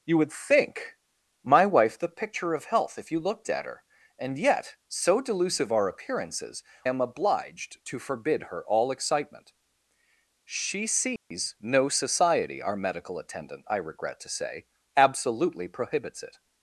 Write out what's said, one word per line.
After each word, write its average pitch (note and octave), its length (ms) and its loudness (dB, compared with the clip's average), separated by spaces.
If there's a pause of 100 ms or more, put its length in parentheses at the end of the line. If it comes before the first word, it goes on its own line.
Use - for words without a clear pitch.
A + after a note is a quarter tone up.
You E3 120 4
would D#3 140 4
think - 640 0 (460)
my D3+ 220 8
wife C3 340 4
the E3+ 100 -4
picture F3 460 -4
of C#3 100 -8
health - 320 0
if D3+ 140 -12
you D#3+ 80 -2
looked F#3+ 300 -4
at C#2+ 160 -2
her, B1 180 -12 (340)
and C3+ 200 -6
yet, - 380 0 (120)
so G3+ 340 2
delusive F3+ 500 0
are G#2+ 160 4
appearances, - 760 -8 (200)
am C3 180 0
obliged B2 840 -2
to C3 140 -8
forbid B2 440 -2
her E2+ 220 -10
all A2+ 260 2
excitement. - 600 -4 (920)
She - 420 -6
sees - 720 -4
no C3 300 2
society, C3 720 2
our G2+ 160 -2
medical F2+ 420 -4
attendant, C#2+ 480 -12
I G#2+ 100 -2
regret D#2 440 -8
to - 80 -16
say, - 380 -8 (280)
absolutely C3+ 720 2
prohibits C3 560 -6
it." - 140 -16 (240)